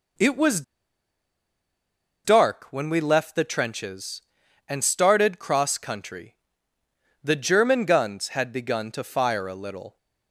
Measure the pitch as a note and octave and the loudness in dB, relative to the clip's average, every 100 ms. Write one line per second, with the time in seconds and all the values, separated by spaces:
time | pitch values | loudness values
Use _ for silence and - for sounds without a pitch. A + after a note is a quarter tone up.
0 | _ _ A3+ B3+ D#4 F#3+ C#3 _ _ _ | _ _ 0 4 2 0 -6 _ _ _
1 | _ _ _ _ _ _ _ _ _ _ | _ _ _ _ _ _ _ _ _ _
2 | _ _ - A3 C3 - - C3+ D#3 E3 | _ _ 4 6 6 0 -10 -8 -2 -2
3 | D3+ D#3 - - D#3+ - A#2+ G#2+ G2+ F#2+ | 2 2 2 -4 -4 -2 -4 -6 -10 -10
4 | - - _ _ _ _ - C#3 - - | -12 -14 _ _ _ _ -10 -4 -2 4
5 | F3+ G#3+ G#3 F3 - C#3 C#3+ - - G#2+ | 4 6 2 0 -2 0 0 -4 -6 -10
6 | - F#2 G#2 _ _ _ _ _ _ _ | -10 -14 -16 _ _ _ _ _ _ _
7 | _ _ C#3 D3+ B2 F#3+ A#3+ C4 F3+ E3+ | _ _ -4 -2 2 2 4 2 4 2
8 | A2 G2 - C#3 B2 B2 A#2+ A#2 A2 C#3 | 2 -6 -8 -6 -6 -6 -4 -4 -4 -10
9 | B2 C#3 B2 G#2+ F#2 F#2+ G2 F#2+ G2+ _ | -6 -2 0 -2 -6 -10 -10 -12 -16 _
10 | _ _ _ | _ _ _